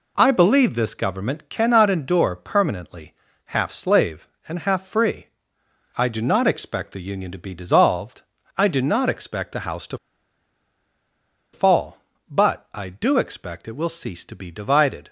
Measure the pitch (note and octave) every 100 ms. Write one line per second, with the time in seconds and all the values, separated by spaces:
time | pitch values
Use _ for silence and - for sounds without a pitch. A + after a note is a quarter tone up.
0 | _ - B3 A#3 F3+ C#4 A#3+ A#2 A2 -
1 | G2+ F#2+ G#2 D3+ _ - A#3 A#3 G#3 F3+
2 | C3 F3 A2+ F2+ - G3+ F3+ F#2+ F2 F2
3 | D#2 _ _ _ _ A2+ F#2+ - F3+ G3+
4 | G2 D#2 _ _ - E3+ G3 F#3+ - A3
5 | A3+ - - _ _ _ _ _ _ -
6 | B2 A2 A#2+ G#3 A#3+ - - G2 - F#2+
7 | F2+ G2 F#2 F2+ F#2+ F2 F2+ D#3+ D#3 F2+
8 | G#2+ - _ _ _ - G3 C#3 C3+ A3+
9 | A#3+ A2 - G2 F#2 F2 F2 E2+ - B2+
10 | _ _ _ _ _ _ _ _ _ _
11 | _ _ _ _ _ _ G3 D#3 D#2 -
12 | _ _ _ D3+ G3+ E2+ _ G#2 F#2+ F#2+
13 | A#3+ C#4+ - - F2+ E2+ - A#2+ E3 -
14 | A#2 F2 - F#2+ F2+ E2 G#2 C#3+ C#3+ D#2
15 | D2